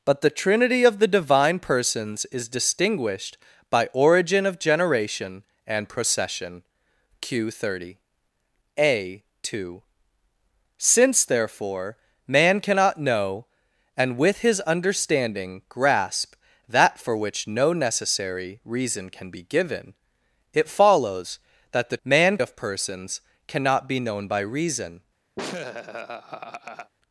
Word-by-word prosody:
But 140 0 +1
the 150 - +3
trinity 245 +5 +2
of 235 -4 +6
the 220 - +5
divine 160 -4 +3
persons 115 - -2
is 125 -3 -7
distinguished 130 - -1 0.3
by - - +2
origin 175 +8 +4
of 190 -3 -2
generation 130 - -1 0.2
and 105 -1 -4
procession 90 -1 -3 0.6
(Q. 115 -1 -4
Thirty, 95 -2 -8 0.8
A. 100 -9 +1 0.2
Two). 90 -1 -8 1.0
Since, 255 +1 +6
therefore, 105 -2 -4 0.3
man 170 +10 +5
cannot 195 -3 +2
know, 105 -6 -2 0.5
and 130 -1 -1
with 190 +8 +2
his 230 -3 +2
understanding 135 - -2
grasp - - 0 0.3
that - - +4
for - - -4
which 105 -1 -5
no 125 +9 +1
necessary 95 - -2
reason 115 -5 -4
can 95 0 -16
be 90 - -16
given, - - -3 0.6
it 155 - 0
follows 100 - +3 0.4
that - - -1
the - - -4
man 175 +8 +5
of - - -4
persons 95 -1 -6 0.3
cannot 135 -2 -1
be 130 -1 -3
known 100 -4 -6
by 100 +1 -2
reason. 120 - -5
125 Hz, 110 wpm, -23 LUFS, -, 1.0 s, of